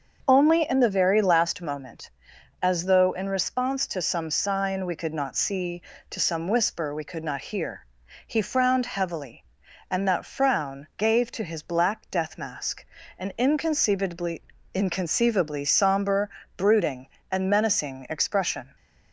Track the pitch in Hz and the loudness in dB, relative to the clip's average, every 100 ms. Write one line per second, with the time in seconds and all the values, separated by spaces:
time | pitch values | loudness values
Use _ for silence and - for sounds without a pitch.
0 | _ _ - 262 302 330 - 262 240 190 | _ _ 4 6 6 4 2 4 4 4
1 | 185 214 196 165 170 - 170 143 131 - | 4 4 4 4 2 -2 -4 -6 -8 -16
2 | - _ - - - _ 185 175 180 185 | -20 _ -20 -20 -20 _ 0 0 4 6
3 | 185 - 196 196 - - 254 269 - 190 | 6 2 -4 -2 -2 -2 -2 -2 -4 -4
4 | - 170 160 - 202 196 196 190 185 170 | -2 -4 -2 -4 -2 -2 -2 -2 -4 -4
5 | 160 151 139 - - 190 180 175 - - | -4 -2 -4 -4 -4 -2 -4 -6 -12 -20
6 | _ - - 165 170 233 226 - 151 151 | _ -4 -2 -2 0 0 0 -4 -4 -4
7 | 147 165 160 139 - 208 143 98 - _ | -6 -6 -4 -6 -4 -4 -4 -8 -18 _
8 | - - - 226 208 254 254 254 240 - | -20 -20 -4 -4 0 0 2 2 0 -2
9 | 185 165 135 131 _ _ - - - 185 | -2 -2 -8 -14 _ _ -20 -20 -4 -2
10 | 196 180 - - 269 190 143 135 151 - | 0 0 -4 0 2 2 -2 -8 -14 -2
11 | 220 226 240 - 170 160 - 170 175 220 | 2 2 0 -4 -6 -6 -2 2 2 0
12 | _ 175 156 - 135 123 - - - - | _ -2 -2 -6 -10 -8 -10 -10 -16 -20
13 | - - 190 - 262 302 330 294 - 190 | -20 -10 -8 0 0 2 0 0 0 0
14 | 190 170 170 170 - - - 185 190 - | -2 -2 -6 -6 -12 -20 -6 -2 -2 -2
15 | 175 - 240 214 151 147 143 - 196 196 | -2 2 2 2 0 -2 -2 2 2 2
16 | 196 196 202 - - - 202 220 170 127 | 2 0 -2 -8 -20 0 4 4 2 -4
17 | 127 _ _ 190 190 202 220 - 143 131 | -14 _ _ -2 2 2 2 -2 -4 -8
18 | - 156 - 202 185 143 - _ _ _ | -10 -6 -2 0 -2 -6 -12 _ _ _
19 | _ | _